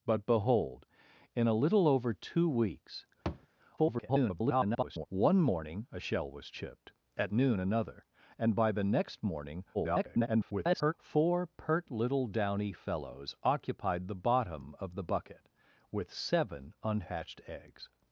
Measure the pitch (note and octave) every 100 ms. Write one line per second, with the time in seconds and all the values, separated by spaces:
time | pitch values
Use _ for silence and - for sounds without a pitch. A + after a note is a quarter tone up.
0 | - A2 - A#2 G#2+ A#2 C#2+ C2 - _
1 | - - _ - A#2 A2 D3+ G#3 E3 C3+
2 | A#2+ A2 - E3 E3+ B2 G#2+ C#2 - -
3 | _ _ - - _ _ _ - D#3 A#2
4 | - C3+ A#2 E2+ A#2 D3+ G2+ A2 - -
5 | D2+ F#2+ B2 F#3+ D3 F2 D#2 F2 A#2+ F#2
6 | - G2 C#2+ C#2 - - C#2 - - _
7 | _ - G2+ G#2 C3+ G2+ F#2 A2+ F2 -
8 | _ _ - - A2+ G#2 A2 G#2 G2 A#2
9 | - - G#2+ D#2 C#2+ E2+ - G#2 E2 E3
10 | - A#2 A#2 A2 - G2+ G#2 - D3+ -
11 | - D3+ E3 F3 F3+ - - E3 - A2+
12 | B2 C3+ B2 G#2 G2+ G2+ G#2 F2+ - E2
13 | C2+ C2 C#2+ - B2 C#3+ - - G2+ F2+
14 | F#2 F#2+ A#2 B2+ G2 D2+ C#2 - F#2+ F2+
15 | E2+ G2 - - _ _ _ _ _ G#2
16 | F2 - - F3 A#2+ C#2+ C#2+ - A2 G#2+
17 | F2 E2+ E2 - - D#2+ D#2 - - _
18 | _